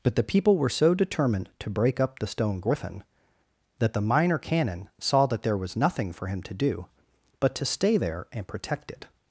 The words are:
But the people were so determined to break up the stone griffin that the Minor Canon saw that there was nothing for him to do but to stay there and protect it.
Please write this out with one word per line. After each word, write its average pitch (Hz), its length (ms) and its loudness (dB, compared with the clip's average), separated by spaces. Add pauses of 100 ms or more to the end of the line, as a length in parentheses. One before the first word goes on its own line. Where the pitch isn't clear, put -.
But 120 120 2
the 120 80 2
people 196 340 4
were 139 120 0
so 160 240 4
determined 127 560 0 (100)
to - 100 -8
break 107 300 2
up 131 200 -2
the 107 80 -4
stone 104 320 -2
griffin 95 440 -4 (760)
that 113 140 2
the 104 80 0
Minor 147 380 2
Canon 104 500 -2 (100)
saw 139 280 4
that 120 160 -4
there 107 140 0
was 92 180 -6
nothing 117 360 0
for 95 160 -8
him 95 160 -4
to - 100 -12
do 113 340 -4 (520)
but 135 160 2
to 131 100 -4
stay 208 320 0
there 85 340 -2
and 104 160 -8
protect - 440 -8
it. - 160 -16 (240)